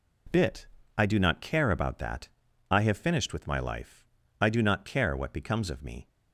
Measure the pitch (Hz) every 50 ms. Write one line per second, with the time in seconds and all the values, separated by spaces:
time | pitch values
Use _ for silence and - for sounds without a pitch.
0 | _ _ _ _ _ - - 175 170 - - - - - - - - _ _ -
1 | 107 98 110 104 92 87 78 - - - - 160 151 117 87 - 73 65 64 -
2 | - 55 58 - - _ _ _ _ _ _ _ _ _ 92 101 110 110 101 -
3 | - 165 170 131 - - - 78 - - 71 67 65 62 57 58 58 - - -
4 | _ _ _ _ _ _ _ _ 104 110 107 120 110 104 98 - - - - 139
5 | 123 85 69 65 67 - - 73 - - 110 113 104 87 67 - - 60 58 60
6 | - _ _ _ _ _